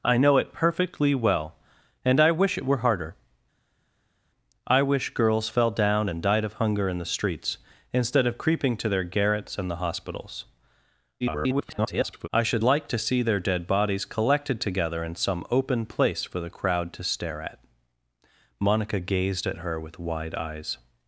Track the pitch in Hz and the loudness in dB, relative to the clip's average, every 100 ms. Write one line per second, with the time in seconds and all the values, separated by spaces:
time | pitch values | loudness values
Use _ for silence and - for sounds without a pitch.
0 | 123 123 143 139 - - 165 165 180 - | 4 4 6 6 2 0 0 2 -4 0
1 | 147 135 113 87 78 - _ _ _ _ | 0 4 2 2 -2 -12 _ _ _ _
2 | 127 131 156 165 190 - 131 135 120 98 | 2 6 4 4 0 0 0 2 2 0
3 | 80 - _ _ _ _ _ _ _ _ | -4 -10 _ _ _ _ _ _ _ _
4 | _ _ _ _ _ _ - 131 139 139 | _ _ _ _ _ _ 2 2 4 0
5 | - - 113 110 110 - 117 107 104 107 | -2 2 2 2 0 2 2 2 2 2
6 | 104 85 98 107 107 - 110 104 95 90 | 0 0 2 2 0 -2 0 2 0 -2
7 | 87 - 101 82 - - _ - _ 127 | -4 -2 -2 -2 -6 -10 _ -20 _ -2
8 | 117 143 123 113 - 165 131 117 110 98 | 2 2 2 0 -2 0 0 0 0 0
9 | 87 101 101 107 104 - 92 82 87 - | 0 0 2 0 -4 -6 -4 -2 -4 -4
10 | - - - - - _ _ _ _ _ | -8 -10 -10 -14 -16 _ _ _ _ _
11 | _ _ 123 76 98 135 - - 110 90 | _ _ -6 -2 -2 -2 -4 -4 -2 0
12 | - - - 117 113 113 117 147 - 117 | -4 -6 -2 -2 0 2 2 2 0 -4
13 | - 127 113 101 95 90 85 98 104 98 | 0 0 2 0 0 -2 0 0 0 -2
14 | - - 113 143 - 123 107 92 82 82 | -4 -2 0 0 0 -4 -2 -2 -2 -2
15 | 82 82 - 87 - 127 131 120 110 - | -6 -4 -4 -4 0 0 0 -2 -2 0
16 | 127 85 - 95 85 - 95 87 85 - | 0 0 -6 -6 -6 -4 0 0 -2 -8
17 | 90 - 85 78 80 - _ _ _ _ | -8 -6 -6 -6 -10 -12 _ _ _ _
18 | _ _ _ _ _ _ 101 110 107 101 | _ _ _ _ _ _ 0 2 0 -4
19 | 87 95 95 95 - 87 87 80 78 - | 0 0 0 -2 -6 -6 -6 -6 -8 -8
20 | 82 80 80 78 80 78 78 - _ _ | -6 -4 -4 -6 -6 -8 -10 -12 _ _